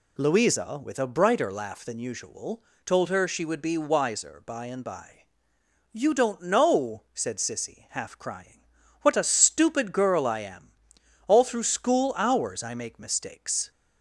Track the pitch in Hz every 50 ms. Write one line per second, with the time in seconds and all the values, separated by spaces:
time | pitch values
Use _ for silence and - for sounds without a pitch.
0 | _ _ _ - 139 147 160 214 240 196 - 123 92 - 135 147 120 113 101 -
1 | 135 127 117 156 185 226 247 196 131 98 95 101 104 101 95 - - - 117 113
2 | 120 127 117 - - 80 - - 110 160 220 - _ _ _ _ _ - 185 185
3 | 180 170 190 196 185 175 - - 170 156 160 147 143 160 165 160 151 147 156 147
4 | 135 123 107 - - 73 76 73 _ - 117 117 120 123 127 131 120 113 95 90
5 | 92 - - _ _ _ _ _ _ _ _ _ _ _ _ _ _ _ - 220
6 | 254 311 302 277 247 214 196 160 175 175 190 226 294 339 294 170 131 117 110 107
7 | _ _ _ - - 123 110 - - - 113 - - - - - _ _ - 135
8 | 113 101 - _ - 123 101 92 87 - _ _ _ _ _ _ _ _ _ _
9 | _ 285 - 214 170 - - - - - - - 320 320 - 285 247 196 151 196
10 | 202 196 185 165 135 120 113 110 104 98 92 90 - - _ _ _ _ _ _
11 | _ _ _ _ _ - 196 233 254 - - 240 214 - - - - 240 254 254
12 | 262 269 - 170 196 233 269 214 127 98 92 - 120 117 120 120 120 113 - -
13 | 107 113 - - - 92 80 _ _ - - - - - _ _ _ _ _ _